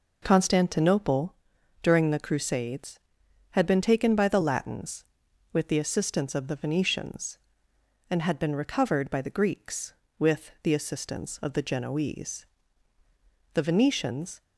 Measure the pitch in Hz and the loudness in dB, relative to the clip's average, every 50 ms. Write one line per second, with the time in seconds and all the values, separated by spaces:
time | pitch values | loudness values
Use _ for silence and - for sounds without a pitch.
0 | _ _ _ _ - - 202 185 185 - - 185 180 175 - 165 156 170 196 208 | _ _ _ _ 2 4 4 6 6 4 2 2 2 2 2 2 4 4 4 2
1 | 202 - 135 135 156 190 _ _ _ _ _ _ _ _ _ _ - 170 170 165 | 2 0 0 0 -2 -4 _ _ _ _ _ _ _ _ _ _ 2 4 4 4
2 | 160 156 151 147 - - 160 143 - - 156 127 120 117 127 143 - - - _ | 4 2 0 -2 -2 -4 -4 -4 -2 -4 -4 -4 -4 -6 -8 -10 -12 -16 -20 _
3 | _ _ _ _ _ _ _ _ _ _ - 196 180 175 190 185 185 - 226 226 | _ _ _ _ _ _ _ _ _ _ 0 0 2 4 4 2 4 4 4 4
4 | - 226 220 208 202 202 214 196 170 151 131 - - - 120 - - - - - | 4 2 4 4 2 2 2 2 2 2 0 -2 -4 -6 -10 -10 -10 -12 -14 -14
5 | _ _ _ _ _ _ _ _ _ _ - 165 156 - 160 151 151 - - 214 | _ _ _ _ _ _ _ _ _ _ -4 -4 0 0 0 0 0 0 -2 -2
6 | 190 - - 170 143 139 - 143 131 135 156 143 - 151 156 180 190 - - - | -2 -2 -2 -4 -4 -2 -4 -6 -4 -6 -8 -6 -4 -2 0 0 0 0 -2 -2
7 | - - - - - - - _ _ _ _ _ _ _ _ _ _ _ _ _ | -6 -10 -10 -10 -10 -12 -12 _ _ _ _ _ _ _ _ _ _ _ _ _
8 | _ _ 180 175 156 180 160 - 165 151 147 139 151 - - - 269 226 170 139 | _ _ -2 0 0 0 -2 0 -2 -2 -2 -4 -6 -4 0 0 0 2 2 -2
9 | 139 - - 139 - - - - 208 196 - _ _ - - - - - _ _ | 0 -2 -4 -4 -4 -4 -2 0 0 0 0 _ _ -12 -10 -10 -10 -12 _ _
10 | _ _ _ _ 160 160 156 151 - - _ _ - 170 151 147 - - 147 - | _ _ _ _ 2 2 2 2 -4 -20 _ _ 0 0 0 0 -2 -6 -8 -10
11 | - - 117 - - - - - - 147 139 151 135 - 135 127 120 123 135 151 | -8 -10 -8 -10 -10 -12 -12 -8 -8 -4 -4 -4 -2 -2 -4 -4 -4 -4 -4 -4
12 | 151 117 - - 147 - - - - _ _ _ _ _ _ _ _ _ _ _ | -4 -4 -6 -8 -10 -10 -12 -12 -16 _ _ _ _ _ _ _ _ _ _ _
13 | _ _ _ _ _ _ _ _ _ _ _ 170 143 165 160 196 254 277 262 - | _ _ _ _ _ _ _ _ _ _ _ -2 0 2 2 4 4 2 2 -2
14 | - 123 117 135 170 - - - _ _ _ | -4 -4 -6 -6 -8 -10 -14 -18 _ _ _